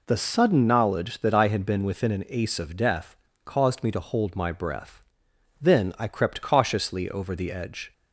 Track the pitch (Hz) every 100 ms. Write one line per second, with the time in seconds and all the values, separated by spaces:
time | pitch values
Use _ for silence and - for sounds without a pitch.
0 | - 143 - - 233 160 117 120 107 92
1 | 110 - 110 104 107 104 98 101 98 92
2 | 117 98 - 123 110 - 80 87 117 85
3 | - _ _ _ - 139 131 127 117 101
4 | - 117 104 92 85 80 85 60 - -
5 | _ _ _ _ _ _ 151 147 95 -
6 | 110 - 117 - - 139 120 104 - 92
7 | 90 98 92 87 87 90 85 - - _
8 | _